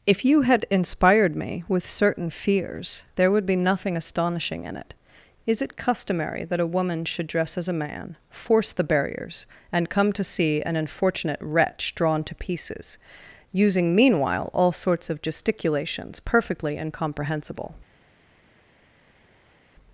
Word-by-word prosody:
"If 200 +4 +3
you 295 +3 +6
had 250 -4 +3
inspired 185 0 +4
me 180 -3 -6
with 180 -3 -1
certain 190 -5 +2
fears, 190 0 -1
there 185 0 +5
would 205 0 +2
be 190 0 +1
nothing 185 0 0
astonishing 170 +1 -2
in - - -10
it. - - -15 0.5
Is 225 +1 +2
it 275 - -6
customary 200 -9 -1
that 175 +1 -4
a 170 - +2
woman 170 -1 -2
should 170 0 -4
dress 160 0 -1
as 180 0 -1
a 170 -3 -2
man, 155 +4 -8 0.2
force 225 -2 +2
the 180 - -1
barriers, 150 +2 -1 0.3
and 170 -1 -1
come 200 0 +2
to 200 0 -2
see 155 -4 +3
an 165 - -3
unfortunate 160 0 -2
wretch 160 +1 0
drawn 160 -2 0
to 170 - -9
pieces, 175 -1 -3 0.5
using 185 -3 +3
meanwhile 215 - +3
all 180 0 +4
sorts 175 0 +1
of 155 -1 -7
gesticulations 160 -2 -1
perfectly 180 -10 -1
incomprehensible?" 155 -1 -5
175 Hz, 140 wpm, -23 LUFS, 160-195 Hz, 0.5 s, you